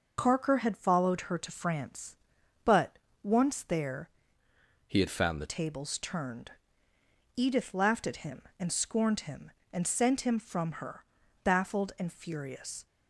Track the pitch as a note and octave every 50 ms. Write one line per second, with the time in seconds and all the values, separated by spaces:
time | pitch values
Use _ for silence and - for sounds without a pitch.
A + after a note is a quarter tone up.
0 | _ _ _ - - B3 B3+ C4 - - C#4 B3 G#3+ A#3 G3 - - F#3+ F3+ F3+
1 | F3+ F#3 F3+ E3+ - - F3+ E3 - - - - - F3 E3 D3 B2+ - - -
2 | - - - _ _ _ _ _ _ _ _ _ _ B3 G#3+ F3 C#3+ - _ _
3 | _ _ _ _ - G#3 G#3+ A#3 C4 C#4+ - - - - F3+ D#3+ D3 C3+ C3 C#3
4 | E3 _ _ _ _ _ _ _ _ _ _ _ _ _ _ _ _ _ - G2+
5 | F#2 E2+ - - F#2 E2+ E2 C#2+ - - - - D#3+ D#3 D3 C3+ D3 - - -
6 | - - - E3+ C#3 B2+ A#2 A#2 - - - _ _ _ _ _ _ _ _ _
7 | _ _ _ _ _ _ _ - B3 C4+ B3 B3 - - - F#3 G3 G#3 A3+ -
8 | - - A#2+ - - D3+ B2 - _ - _ - F3+ F3 - - - - - A3
9 | A3 A3 G#3+ - - - C3 - - - _ _ _ _ - F3 E3+ - - -
10 | A#3+ B3 C#4 C4 - B3+ A#3 A3 - - - F#3 E3 E3 D3+ - C#3 B2+ - -
11 | _ _ _ _ _ _ _ _ _ G3 F#3 F#3 F#3 - - G3+ G3+ G3 - -
12 | F#3 E3+ - - - F3 D#3 D3 C#3+ C3+ B2+ - - - - - - _ _ _
13 | _